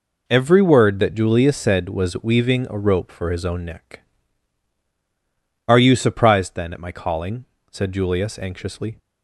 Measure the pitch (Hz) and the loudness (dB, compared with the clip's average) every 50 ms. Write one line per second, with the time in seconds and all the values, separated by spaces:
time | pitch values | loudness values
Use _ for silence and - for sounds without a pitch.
0 | _ _ _ _ _ _ 117 127 131 139 180 196 202 175 151 123 110 104 98 95 | _ _ _ _ _ _ 0 0 4 4 4 4 6 6 6 6 6 4 2 0
1 | 101 95 - 110 110 110 113 120 131 143 139 - - 117 98 92 87 90 98 98 | -2 -2 0 -2 0 2 2 4 2 2 0 0 0 0 0 0 -2 -4 -4 -4
2 | 92 90 - - - 113 117 120 120 127 127 123 127 - 104 104 101 104 95 87 | -4 -4 -4 -6 -2 0 0 0 2 0 -2 -2 -4 -6 -8 -2 0 2 0 0
3 | - _ - - 90 85 87 85 85 87 87 90 87 82 80 - _ _ - _ | -2 _ -12 -8 -6 -6 -6 -4 -4 -6 -6 -6 -8 -10 -14 -16 _ _ -20 _
4 | _ _ _ _ _ _ _ _ _ _ _ _ _ _ _ _ _ _ _ _ | _ _ _ _ _ _ _ _ _ _ _ _ _ _ _ _ _ _ _ _
5 | _ _ _ _ _ _ _ _ _ _ _ _ _ - 117 123 123 131 127 - | _ _ _ _ _ _ _ _ _ _ _ _ _ 2 4 4 6 4 2 2
6 | - 120 - - 120 113 104 98 90 - _ 92 85 85 87 - 87 90 - - | 0 -4 0 2 4 4 4 4 0 -6 _ -10 -10 -10 -12 -12 -12 -14 -14 -8
7 | - 90 82 80 85 95 110 127 123 _ _ _ _ _ _ - 101 95 95 98 | -6 -6 -6 -4 -6 -8 -10 -12 -14 _ _ _ _ _ _ -6 -6 -4 -2 -4
8 | 95 90 90 90 98 107 - - 98 95 90 - - 95 - - 104 110 110 _ | -2 -2 -2 -2 -4 -6 -6 -10 -10 -10 -10 -10 -12 -12 -10 -8 -10 -10 -12 _
9 | _ _ _ _ | _ _ _ _